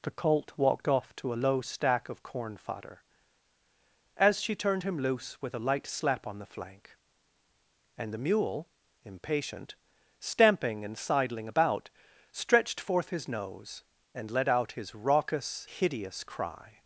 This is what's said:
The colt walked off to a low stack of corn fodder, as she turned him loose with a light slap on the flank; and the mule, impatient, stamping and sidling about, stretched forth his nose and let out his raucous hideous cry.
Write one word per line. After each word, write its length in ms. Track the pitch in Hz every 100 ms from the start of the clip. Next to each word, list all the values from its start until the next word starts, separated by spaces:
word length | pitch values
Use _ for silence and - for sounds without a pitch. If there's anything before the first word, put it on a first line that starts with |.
The 80 | -
colt 400 | - 165 151 - -
walked 300 | 135 123 -
off 280 | 135 - -
to 160 | 131
a 80 | 117
low 200 | 135 135
stack 480 | - - 143 123 -
of 140 | 117
corn 340 | - 123 113 104
fodder, 440 | - 98 101 - _ _ _ _ _ _ _ _ _ _ _ -
as 240 | 196 202
she 140 | -
turned 280 | 208 208 190
him 160 | 180 170
loose 400 | 131 131 - -
with 140 | 127
a 60 | 117
light 260 | 120 143 -
slap 400 | - 151 123 -
on 120 | 101
the 80 | -
flank; 500 | - 92 95 - - _ _ _ _ _ _ _ _ _ -
and 160 | 113
the 100 | 107
mule, 440 | 139 214 123 110 175 _ _ _
impatient, 680 | 110 95 - 147 - 95 104 - _ _ _ _
stamping 680 | - - 220 202 127 107 104
and 100 | 110
sidling 520 | - 143 127 117 110
about, 420 | 131 160 104 - _ _ _ _
stretched 480 | - - 233 226 -
forth 300 | - 180 -
his 180 | 170 139
nose 560 | 113 98 95 107 - _ _ _
and 160 | 123 110
let 180 | 123 135
out 240 | 123 117
his 220 | - 101
raucous 760 | 110 117 147 - 151 - -
hideous 580 | - - 180 127 95 -
cry. 580 | - - 90 78 110 -